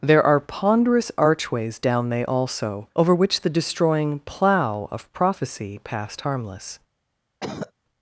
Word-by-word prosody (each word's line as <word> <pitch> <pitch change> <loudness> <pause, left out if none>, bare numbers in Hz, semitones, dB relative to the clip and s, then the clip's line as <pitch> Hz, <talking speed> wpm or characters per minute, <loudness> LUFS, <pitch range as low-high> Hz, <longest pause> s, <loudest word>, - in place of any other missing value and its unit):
There 155 +2 +7
are 145 0 +5
ponderous 230 - +2
archways 125 -8 +1
down 120 -2 0
they, 120 0 -2
also, 110 -5 -3
over 170 +2 +5
which 190 +2 +2
the 180 - 0
destroying 155 -2 0
"plough" 150 - 0
of 110 +2 -12
prophecy 130 - -3
passed 105 -2 -8
harmless. 120 -9 -7
145 Hz, 120 wpm, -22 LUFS, 115-175 Hz, -, There